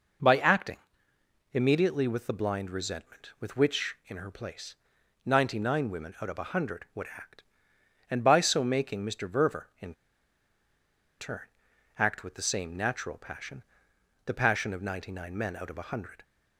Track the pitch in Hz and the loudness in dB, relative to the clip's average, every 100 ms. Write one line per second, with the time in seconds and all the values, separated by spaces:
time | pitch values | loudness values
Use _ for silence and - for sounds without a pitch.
0 | _ _ 131 135 151 190 - - _ _ | _ _ 6 8 6 4 0 -12 _ _
1 | _ _ _ _ _ 127 131 151 180 143 | _ _ _ _ _ 2 4 6 4 2
2 | 127 117 - 104 104 98 98 92 92 82 | 0 0 -4 -2 0 0 -4 -6 -4 -8
3 | - - - - 110 123 143 - - - | -10 -20 -20 -12 -8 4 4 4 -6 -8
4 | - 92 101 - 104 - - - _ _ | -14 -12 -12 -10 -12 -10 -16 -18 _ _
5 | _ _ 123 135 131 113 110 151 127 87 | _ _ 2 2 4 0 0 0 -2 -6
6 | 80 - 104 85 85 185 135 85 - - | -10 -10 -8 -6 -4 -2 -2 -6 -10 -10
7 | 90 - - - _ _ _ _ _ _ | -10 -12 -16 -20 _ _ _ _ _ _
8 | _ 127 120 156 170 156 123 131 139 101 | _ 2 6 6 6 2 2 0 -2 -4
9 | 104 - 98 113 156 80 - _ 90 82 | -6 -6 -4 2 0 0 -14 _ -14 -14
10 | _ _ _ _ _ _ _ _ _ _ | _ _ _ _ _ _ _ _ _ _
11 | _ _ - 107 - _ _ _ _ - | _ _ -10 -10 -12 _ _ _ _ 2
12 | 107 - 92 - - 101 85 85 110 127 | 2 2 -12 -6 -2 -2 -4 -2 -2 -2
13 | - 78 - 87 - 135 _ _ _ _ | -8 -10 -12 -12 -12 -14 _ _ _ _
14 | _ _ - - 127 107 - 92 98 95 | _ _ -8 2 2 2 -2 -4 -4 -6
15 | 92 92 87 92 107 87 90 85 - 127 | -8 -10 -8 -4 -4 -6 -10 -10 -6 -6
16 | 87 - - _ _ | -8 -16 -20 _ _